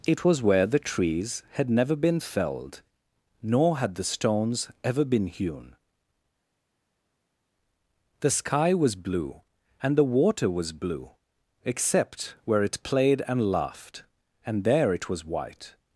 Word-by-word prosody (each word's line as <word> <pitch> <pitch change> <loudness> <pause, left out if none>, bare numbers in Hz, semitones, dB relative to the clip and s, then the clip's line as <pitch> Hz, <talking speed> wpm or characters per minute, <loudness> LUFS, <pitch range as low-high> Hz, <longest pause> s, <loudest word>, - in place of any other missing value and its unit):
It 160 +1 +1
was 175 -6 +5
where 95 -4 +5
the 130 +9 +2
trees 90 - -2
had 140 -3 -2
never 125 +7 +3
been 165 +2 +2
felled, - - -5 0.6
nor 155 +9 +3
had 120 -9 -3
the 95 - -6
stones 115 +5 -1
ever 125 +5 +1
been 120 -8 +1
hewn. 85 -9 -8 2.5
The - - +3
sky 155 +6 +2
was 140 - +2
blue, 90 -6 -6 0.4
and 140 +2 +1
the 150 - +7
water 135 - +2
was 85 -2 -4
blue, 65 -4 -7 0.5
except - - 0
where 105 -2 +2
it 100 - -3
played 135 +1 +3
and 120 -6 0
laughed, - - -5 0.4
and 105 -4 -3
there - - +4
it - - -8
was - - -5
white. - - -9
120 Hz, 135 wpm, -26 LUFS, 95-140 Hz, 2.5 s, the